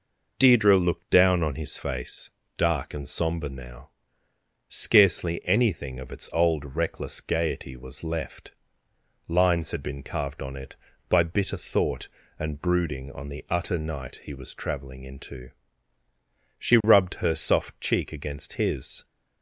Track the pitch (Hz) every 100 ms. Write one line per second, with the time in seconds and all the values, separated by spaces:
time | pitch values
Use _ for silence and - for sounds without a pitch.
0 | _ _ _ _ 135 123 107 95 87 82
1 | _ 90 92 90 78 69 76 - 73 65
2 | 62 - - _ _ - 85 76 64 76
3 | 69 - 82 82 73 65 62 62 67 _
4 | _ _ _ _ _ _ _ - - 110
5 | 98 - 85 85 - 107 120 - 69 64
6 | 65 67 - 82 85 78 71 71 82 -
7 | 67 - - 82 82 69 67 64 64 -
8 | 80 82 69 - - _ _ _ _ _
9 | _ _ - 85 92 87 82 80 71 69
10 | - 80 71 - 67 67 65 - _ _
11 | _ 87 85 104 95 90 - 107 82 65
12 | - _ _ - 78 73 87 90 82 67
13 | 67 62 71 71 - 87 - 87 78 71
14 | 64 - - 67 65 - 85 71 67 65
15 | 65 67 - 65 62 _ _ _ _ _
16 | _ _ _ _ _ _ - 120 104 101
17 | 90 - 87 78 - 82 - _ - 104
18 | 76 73 73 71 - - 104 71 - -
19 | - _ _ _